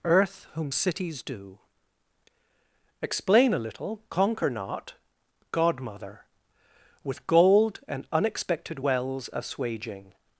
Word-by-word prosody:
Earth 190 +3 +3
whom 155 -3 -4
cities 170 - -1
do 100 -6 -10 1.4
Explain 225 +4 +5
a - - +1
little, 120 - -7
conquer 200 -1 +1
not: 100 -6 -7 0.6
godmother 130 -11 -2 0.8
With 135 -1 -6
gold 195 +6 +6
and 140 -1 -6
unexpected 170 -5 -1
wells 135 -1 -1
assuaging. 110 -4 -6
155 Hz, 90 wpm, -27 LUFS, 125-190 Hz, 1.4 s, gold